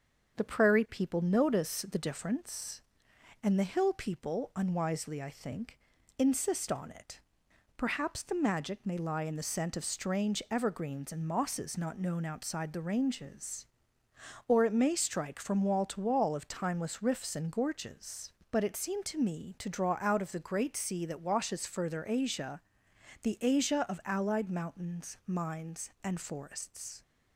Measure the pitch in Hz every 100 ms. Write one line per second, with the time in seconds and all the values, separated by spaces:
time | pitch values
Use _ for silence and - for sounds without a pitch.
0 | _ _ _ - 208 - 220 214 220 -
1 | 185 170 175 208 302 214 160 - 202 185
2 | 156 139 165 269 - - - - _ _
3 | _ _ - - 214 190 190 359 392 -
4 | - 175 151 180 277 185 190 175 160 160
5 | - 151 139 - 156 156 240 - _ _
6 | _ - 269 262 - 349 - 131 - -
7 | - - _ _ _ _ _ - 247 -
8 | 302 - - 359 262 170 156 208 196 180
9 | 165 156 156 156 - - 165 175 - -
10 | 185 190 208 208 - 233 233 175 156 139
11 | 139 160 160 175 277 - - - 165 -
12 | 180 170 160 151 - 160 160 170 165 220
13 | 269 240 139 - - - - _ _ _
14 | _ - - - - 233 226 220 269 339
15 | - - 147 - - 196 196 196 190 -
16 | 208 262 185 151 - - 185 175 165 -
17 | 220 254 - 151 165 - 269 - - -
18 | - - - _ _ 220 202 - - 403
19 | 381 311 220 156 - - 202 180 185 175
20 | 208 208 190 175 - 185 269 - - 180
21 | 165 165 170 214 - 180 - - 170 160
22 | - 240 269 - 135 143 _ _ _ _
23 | - - 226 - 247 277 254 294 277 185
24 | - 196 196 214 196 175 165 185 175 175
25 | - - - 180 165 156 160 170 - _
26 | 190 180 - 147 139 - - - - -
27 | _ _ _